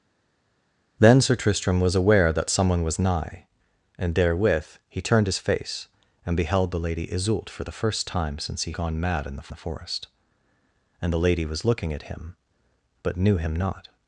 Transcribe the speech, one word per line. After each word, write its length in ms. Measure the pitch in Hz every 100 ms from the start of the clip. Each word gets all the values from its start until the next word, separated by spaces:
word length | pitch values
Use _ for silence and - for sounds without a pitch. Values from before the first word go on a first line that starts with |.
| _ _ _ _ _ _ _ _ _ _
Then 200 | 110 135
Sir 160 | 127
Tristram 440 | 123 107 98 - 90
was 160 | 90
aware 380 | 92 92 107 82
that 160 | 80 -
someone 320 | - 92 87
was 160 | 82 -
nigh; 480 | 95 85 - - _ _ _ _ _ -
and 160 | 90
therewith 600 | 82 87 85 107 78 - - _
he 100 | 95
turned 280 | - 113 98
his 100 | -
face 500 | - 92 - - - _ _ _
and 100 | -
beheld 360 | 85 80 98 92
the 80 | 87
Lady 260 | 85 82 -
Isoult 380 | 90 98 107 -
for 120 | -
the 80 | -
first 360 | - 113 - -
time 320 | 92 78 73
since 240 | - 82
he 80 | -
gone 260 | 82 82 80
mad 280 | 87 82 69
in 80 | 67
the 120 | -
the 120 | -
forest; 460 | 85 76 87 - - _ _ _ _ _ _ _ _ _
and 100 | 90
the 60 | 82
lady 280 | 90 82 78
was 180 | 78
looking 280 | 110 120 82
at 120 | 71
him, 320 | - - 80 - _ _ _ _ _ _
but 140 | 87 85
knew 220 | 98 95
him 180 | 82 82
not. 320 | 95 - - _